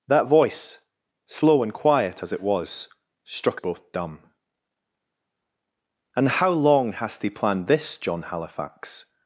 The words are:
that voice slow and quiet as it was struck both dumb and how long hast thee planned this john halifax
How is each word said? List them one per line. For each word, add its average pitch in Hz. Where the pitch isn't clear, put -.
that 135
voice 139
slow 151
and 110
quiet 127
as 87
it 90
was 95
struck -
both -
dumb 82
and 131
how -
long 147
hast -
thee 104
planned 98
this 147
john 85
halifax -